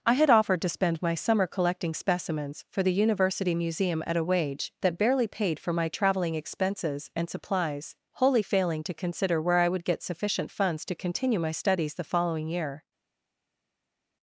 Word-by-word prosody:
I 235 - +5
had 295 +2 +5
offered 210 -6 +5
to 180 - +1
spend 170 -2 0
my 170 -1 0
summer 200 +4 +2
collecting 175 -2 -1
specimens 155 -5 -3
for 195 - 0
the 185 -1 +2
university 195 -3 +2
museum 170 0 -1
at 170 - 0
a 165 - +2
wage 160 -5 -1
that 180 -3 +1
barely 240 +4 +3
paid 190 -7 -2
for 170 - -3
my 165 -1 0
traveling 190 -1 +1
expenses 160 -2 -3
and 170 0 -2
supplies, 160 -6 -3
wholly 255 -4 +3
failing 180 -6 0
to 180 - -4
consider 175 0 -1
where 175 +2 +3
I 175 0 +5
would 180 0 -2
get 175 -1 -1
sufficient 195 +4 -3
funds 180 -6 -1
to 180 - -4
continue 195 +7 -1
my 160 -1 -1
studies 165 -2 0
the 175 - -5
following 165 -2 -1
year. 155 -4 -4
175 Hz, 175 wpm, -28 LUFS, 165-195 Hz, -, I